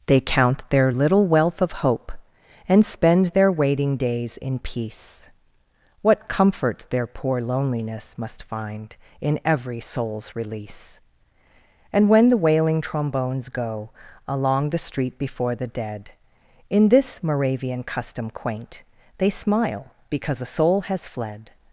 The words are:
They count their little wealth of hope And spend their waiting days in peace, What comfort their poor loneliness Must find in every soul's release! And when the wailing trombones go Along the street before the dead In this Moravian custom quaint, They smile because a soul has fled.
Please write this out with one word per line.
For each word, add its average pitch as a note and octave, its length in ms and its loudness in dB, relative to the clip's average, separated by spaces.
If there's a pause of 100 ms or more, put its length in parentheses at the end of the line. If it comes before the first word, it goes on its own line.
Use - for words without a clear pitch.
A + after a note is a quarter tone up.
They C3+ 120 6
count B2+ 500 2
their C3 220 4
little D3+ 360 4
wealth D#3+ 360 2
of F3+ 120 0
hope - 400 -2 (540)
And G#3 180 6
spend F3 420 4
their G3 240 4
waiting C#3+ 460 0
days A#2+ 400 -4
in C3 220 -6
peace, - 680 -8 (760)
What G#3+ 280 2
comfort - 600 2
their B2 180 -2
poor B2+ 340 -4
loneliness A#2 760 -4
Must A2+ 280 -10
find G#2+ 500 -10 (260)
in D3 240 -2
every B2 360 -2
soul's A2 540 -6
release! G#2+ 680 -10 (880)
And G#3 180 4
when A3 200 6
the B3 80 4
wailing D#3+ 440 2
trombones C3+ 680 -4
go A2 420 -6 (360)
Along C3+ 420 0
the E3 100 -2
street - 400 -4
before B2 360 -4
the B2 120 -6
dead G#2+ 440 -8 (600)
In G#3 180 6
this C4 340 2
Moravian C3+ 600 -2
custom A#2 480 -8
quaint, - 520 -10 (340)
They F#3+ 120 2
smile G3+ 680 -2 (140)
because C#3+ 320 -4
a B2 60 -6
soul F3 360 2
has F#3+ 220 -6
fled. A2 460 -10 (220)